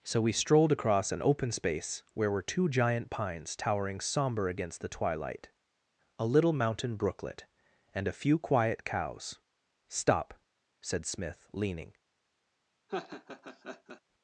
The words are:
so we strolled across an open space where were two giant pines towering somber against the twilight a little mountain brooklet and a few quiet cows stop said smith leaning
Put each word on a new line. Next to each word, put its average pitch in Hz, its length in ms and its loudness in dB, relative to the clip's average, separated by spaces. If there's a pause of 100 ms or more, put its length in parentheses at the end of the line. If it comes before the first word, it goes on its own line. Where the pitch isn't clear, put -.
so - 160 0
we 113 120 4
strolled 156 400 4
across 107 400 2
an 87 100 -4
open 135 300 2
space - 520 -4 (100)
where 107 180 2
were 101 100 0
two 180 280 0
giant 120 400 2
pines 85 460 -6
towering 98 440 -2
somber 117 480 0
against 90 340 -4
the - 80 -6
twilight 80 640 -2 (680)
a 113 80 0
little 156 280 6
mountain 117 420 0
brooklet - 500 -4 (480)
and 98 140 -2
a 90 60 0
few 147 260 2
quiet 117 440 2
cows 76 560 -6 (480)
stop - 460 0 (480)
said 85 240 -4
smith - 480 -8
leaning 95 400 -4 (2250)